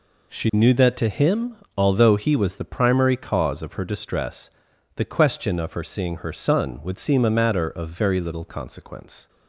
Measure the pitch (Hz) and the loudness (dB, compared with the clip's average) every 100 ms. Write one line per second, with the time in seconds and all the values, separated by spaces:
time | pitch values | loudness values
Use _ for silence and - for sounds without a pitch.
0 | _ _ _ - 110 107 117 123 127 - | _ _ _ -4 0 4 4 6 4 4
1 | 110 - 147 220 240 - - - 98 101 | -4 2 2 2 -4 -10 -10 0 2 6
2 | 117 104 151 143 98 - - - 123 131 | 6 6 2 0 0 -2 -10 0 2 4
3 | 131 127 - 101 76 73 80 - 90 104 | 2 0 -2 0 0 -2 -8 -6 -6 -6
4 | - 82 64 - - _ _ _ _ - | -4 -4 -4 -8 -18 _ _ _ _ -8
5 | 110 - 151 - 107 87 82 87 82 - | -6 2 0 2 -2 -2 -2 -6 -6 -4
6 | 90 82 82 - - 147 73 62 82 95 | -4 -4 -8 -6 -2 0 -2 -6 -8 -6
7 | - 135 117 113 113 101 82 - 82 82 | 0 2 2 2 0 0 -2 -4 -8 -2
8 | 101 92 85 82 82 - 64 - - - | 0 0 -2 -6 -8 -10 -10 -12 -14 -16
9 | - - - _ | -14 -20 -20 _